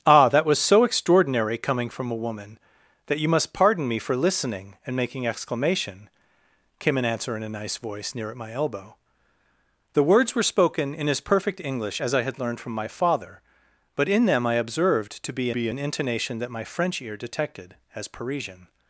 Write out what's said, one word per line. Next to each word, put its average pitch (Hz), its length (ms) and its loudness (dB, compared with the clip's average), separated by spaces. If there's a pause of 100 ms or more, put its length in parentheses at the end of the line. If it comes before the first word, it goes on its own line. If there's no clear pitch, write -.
"Ah, 147 240 10
that 156 180 4
was 151 100 4
so 214 260 6
extraordinary 131 760 2
coming 127 280 -2
from 123 220 -8
a 117 120 -4
woman 110 360 -8 (480)
that 147 140 -2
you 156 100 0
must 160 240 2
pardon 185 340 4
me 117 120 -2
for 127 160 -2
listening 120 600 -2 (120)
and 127 80 -4
making 127 320 -2
exclamation," 113 840 -4 (720)
came 139 180 0
an 127 80 -2
answer 113 320 -4
in 110 60 -8
a 107 120 -10
nice 104 220 -8
voice 104 380 -10
near 110 160 -6
at 127 60 -14
my 113 140 -12
elbow. 113 460 -6 (960)
The 147 80 4
words 208 320 4
were 240 80 0
spoken 156 540 0
in 151 120 -4
as 143 140 0
perfect 190 380 0
English 131 420 -6
as 135 160 -2
I 127 80 2
had 123 160 -6
learned 120 220 -4
from 127 100 -10
my 110 160 -6
father, 107 560 -2 (540)
but 143 100 0
in 208 180 2
them 127 220 2
I 120 80 2
observed 117 720 0
to 131 80 -8
be 123 180 -2
be 117 200 -2
an 117 100 -4
intonation 135 600 -4
that 123 180 -6
my 113 80 -8
French 175 380 -4
ear 107 160 -10
detected 101 580 -8 (180)
as 107 140 -8
Parisian. 113 600 -10 (220)